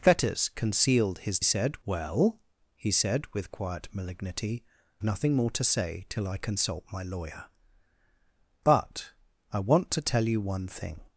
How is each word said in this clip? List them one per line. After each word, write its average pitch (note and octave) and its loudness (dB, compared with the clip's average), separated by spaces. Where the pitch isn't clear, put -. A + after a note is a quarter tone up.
Fetters - 4
concealed A2 2
his G2 -4
said. A#2 0
"Well," F#2+ 0
he - -2
said, A2 0
with G2+ -4
quiet F2+ -6
malignity, F#2+ -6
"Nothing G#2+ 0
more A#2+ 2
to - -4
say F2 -2
till G2+ -4
I F#2+ -4
consult G2 -2
my F#2+ -6
lawyer. F2+ -8
But - 2
I G#2 -2
want A2+ 4
to D#3 -2
tell A#2 2
you A2 2
one F#2+ -4
thing. E2 -10